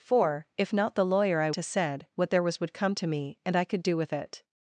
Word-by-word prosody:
"For, 160 Hz, -12 st, +2 dB
if 200 Hz, +3 st, 0 dB
not, 210 Hz, +2 st, +1 dB
the 195 Hz, -, +4 dB
lawyer 185 Hz, -3 st, +3 dB
I 155 Hz, 0 st, +2 dB
to 175 Hz, -, -4 dB
said 160 Hz, -4 st, -2 dB
what 180 Hz, 0 st, 0 dB
there 180 Hz, -2 st, +5 dB
was 170 Hz, 0 st, -1 dB
would 170 Hz, -1 st, -3 dB
come 195 Hz, -1 st, 0 dB
to 190 Hz, -4 st, -3 dB
me 145 Hz, -3 st, -4 dB
and 180 Hz, 0 st, 0 dB
I 180 Hz, -, +4 dB
could 195 Hz, -1 st, -3 dB
do 175 Hz, -1 st, +1 dB
with 160 Hz, -2 st, -3 dB
it." 145 Hz, -, -6 dB
175 Hz, 270 wpm, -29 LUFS, 160-195 Hz, -, there